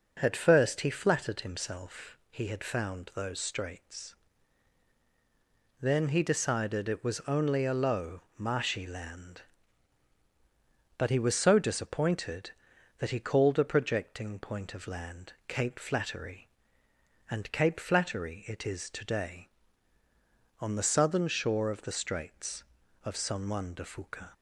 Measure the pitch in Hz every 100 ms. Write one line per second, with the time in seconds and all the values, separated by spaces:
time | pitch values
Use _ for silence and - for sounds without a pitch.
0 | _ - 123 - - 160 117 - 143 -
1 | 202 165 - 107 95 87 - 90 92 -
2 | - - _ - 107 101 - 123 104 92
3 | 87 - 98 87 - - 90 90 _ -
4 | - - _ _ _ _ _ _ _ _
5 | _ _ _ _ _ _ _ _ 131 147
6 | 156 160 165 151 - 117 107 107 104 107
7 | 123 110 - 143 151 139 131 131 135 107
8 | 82 82 _ - 107 123 - 107 92 90
9 | 85 87 90 90 - _ _ _ _ _
10 | _ _ _ _ _ _ _ _ _ -
11 | 123 127 117 - 180 208 120 - - -
12 | 160 175 - 85 - - _ - - _
13 | 120 123 - 139 139 139 139 151 - 110
14 | - - 107 101 - 104 95 95 - 90
15 | 85 87 90 - - - 123 - - 139
16 | - - 85 90 - _ _ _ _ _
17 | _ _ - 110 - - 160 165 - 180
18 | 180 101 82 90 - 107 107 92 - -
19 | 101 110 87 87 - _ _ _ _ _
20 | _ _ _ _ _ _ 110 104 - -
21 | 156 180 170 - 120 107 110 104 - -
22 | - 90 76 _ - - - _ _ _
23 | - - - 98 98 104 92 90 - -
24 | 92 - 95 -